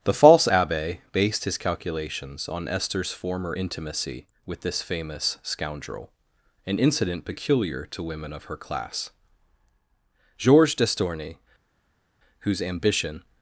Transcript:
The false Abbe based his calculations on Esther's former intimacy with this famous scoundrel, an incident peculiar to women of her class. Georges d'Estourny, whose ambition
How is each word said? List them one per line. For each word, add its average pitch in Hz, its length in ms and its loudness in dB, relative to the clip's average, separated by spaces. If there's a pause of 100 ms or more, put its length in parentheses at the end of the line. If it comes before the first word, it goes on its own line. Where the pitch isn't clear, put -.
The 98 120 2
false 156 320 10
Abbe 85 560 0 (100)
based 104 340 0
his 95 120 -4
calculations 78 920 -6
on 85 200 -6
Esther's 92 440 -4
former 90 420 -4
intimacy 78 760 -6 (180)
with - 180 -8
this - 200 -4
famous 78 640 -6
scoundrel, 73 680 -8 (560)
an 98 140 -2
incident 92 440 0
peculiar 90 680 -2
to 95 100 -8
women 78 300 -8
of 73 140 -12
her 78 100 -10
class. - 560 -8 (1300)
Georges 151 360 8
d'Estourny, 80 640 -2 (1040)
whose 101 200 -2
ambition 90 600 -2 (200)